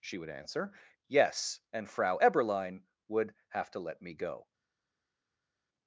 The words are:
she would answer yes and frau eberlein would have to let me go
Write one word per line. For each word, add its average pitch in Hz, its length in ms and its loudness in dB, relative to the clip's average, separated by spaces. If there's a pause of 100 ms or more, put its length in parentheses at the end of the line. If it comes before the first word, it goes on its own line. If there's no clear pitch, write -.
she - 160 -10
would 80 120 -8
answer 76 440 -8 (340)
yes - 540 2 (100)
and 107 160 -6
frau 95 340 0
eberlein 98 640 4 (260)
would 107 260 0 (140)
have 98 220 -6
to - 80 -8
let 82 240 -10
me 87 100 -12
go 78 340 -8 (1400)